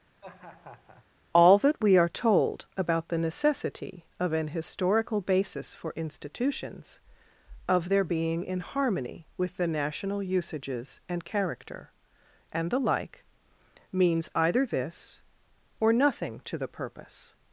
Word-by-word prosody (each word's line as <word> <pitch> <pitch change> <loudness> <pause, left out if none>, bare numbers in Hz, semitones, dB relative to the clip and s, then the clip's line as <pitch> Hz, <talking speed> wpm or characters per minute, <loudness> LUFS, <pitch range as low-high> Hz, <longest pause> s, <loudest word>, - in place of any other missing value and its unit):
All 175 +3 +10
that 285 +5 +2
we 200 -3 +7
are 170 -1 +5
told 220 +2 +2
about 165 -3 0
the 165 -1 -1
necessity 185 - -1
of 180 -2 -1
an 160 -1 0
historical 195 +7 0
basis 190 +1 -1
for 160 - -7
institutions, 165 - -5 0.7
of 180 -2 +2
their 195 0 +4
being 165 -1 -1
in 185 0 -4
harmony 180 - -3
with 180 0 -3
the 175 - +1
national 165 +6 -2
usages 150 -9 -4
and 175 -1 -4
character, 195 0 -5 0.6
and 165 +1 -2
the 255 - +1
like, - - -2 0.7
means 170 -3 +2
either 170 +12 +3
this, 150 - -5 0.6
or 225 +1 +4
nothing 275 +4 +1
to - - -5
the - - -5
purpose. - - -11
180 Hz, 125 wpm, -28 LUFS, 165-200 Hz, 0.7 s, All